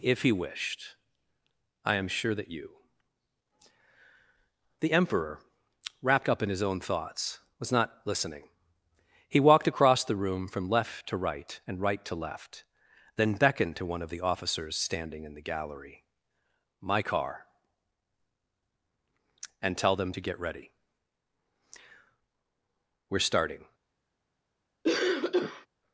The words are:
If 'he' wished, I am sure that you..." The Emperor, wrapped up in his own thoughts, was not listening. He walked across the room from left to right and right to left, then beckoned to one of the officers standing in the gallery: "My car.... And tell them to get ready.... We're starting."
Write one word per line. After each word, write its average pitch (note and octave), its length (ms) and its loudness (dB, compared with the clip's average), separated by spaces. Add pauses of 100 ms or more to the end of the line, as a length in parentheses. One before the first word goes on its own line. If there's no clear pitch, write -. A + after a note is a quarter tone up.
If B2 220 2
'he' C3+ 80 6
wished, - 640 -4 (880)
I G#2+ 100 2
am G2 120 -2
sure A2 260 -2
that G#2 160 -6
you..." D#2 300 -12 (2000)
The E3 120 0
Emperor, G2 500 2 (600)
wrapped C3 260 4
up B2 140 2
in G#2 80 0
his G2 140 0
own F#2+ 180 0
thoughts, - 580 -4 (200)
was B2 120 -4
not A#2 340 2
listening. E2 440 -4 (800)
He D3 100 6
walked D3+ 280 8
across C3+ 360 6
the A2+ 120 0
room F#2+ 320 -2
from F#2 220 -4
left - 400 0
to G#2 80 -4
right D#2+ 500 -6
and F#2+ 120 -6
right G2+ 260 -2
to F#2 100 -6
left, - 480 -10 (520)
then A2 200 2
beckoned G2+ 420 2
to F#2 80 -4
one E2+ 160 -4
of E2 80 -6
the E2+ 120 -8
officers F2 540 -2
standing D#2+ 480 -6
in D2+ 120 -12
the D2+ 120 -12
gallery: D2 560 -8 (760)
"My G2+ 220 0
car.... C#2+ 440 -4 (2250)
And F#2 140 -2
tell G2 180 4
them F#2 160 -2
to F#2+ 100 -8
get F2+ 180 -6
ready.... E2 320 -8 (2500)
We're G2 100 0
starting." D#2+ 500 0 (2250)